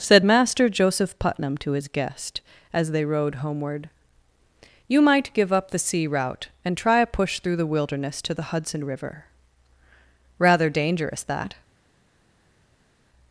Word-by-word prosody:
said 200 -2 +8
Master 240 +3 +5
Joseph 190 -1 +1
Putnam 145 -5 -3
to 145 - -5
his 140 0 -3
guest, 140 -3 -6 0.3
as 165 -2 -1
they 155 -1 0
rode 150 -1 -2
homeward. 145 +2 -7 1.0
"You 285 +4 +5
might 280 -2 +4
give 205 -3 +1
up 190 0 +1
the 180 - -2
sea 165 -1 0
route 135 -4 -4 0.2
and 180 -1 -3
try 230 +3 +4
a - - +3
push 195 -5 -2
through 175 -2 -2
the 165 - 0
wilderness 145 -2 -3
to 170 - -3
the 165 0 -7
Hudson 155 -2 -5
River." 135 -2 -9 1.1
"Rather 175 -3 +5
dangerous 155 0 -2
that - - -6
165 Hz, 145 wpm, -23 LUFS, 145-190 Hz, 1.1 s, said